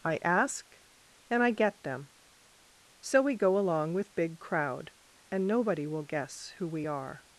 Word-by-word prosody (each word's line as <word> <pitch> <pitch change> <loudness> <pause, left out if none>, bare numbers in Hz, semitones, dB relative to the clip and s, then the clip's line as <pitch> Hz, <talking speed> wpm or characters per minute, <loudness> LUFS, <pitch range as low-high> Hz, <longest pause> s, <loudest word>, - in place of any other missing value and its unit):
I 160 -2 +1
ask 180 +10 +2 0.5
and 240 0 +4
I 240 - +6
get 210 -2 +1
them. 135 -1 -7 0.9
So 265 - +5
we 275 0 +1
go 195 -3 +4
along 165 -5 +1
with 200 +2 -3
big 165 -1 -2
crowd, 145 -9 -3 0.4
and 190 0 0
nobody 205 -9 +1
will 155 0 -5
guess 145 -2 -6
who 180 - -4
we 160 -1 -5
are." 140 -3 -6
170 Hz, 165 wpm, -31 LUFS, 150-205 Hz, 0.9 s, I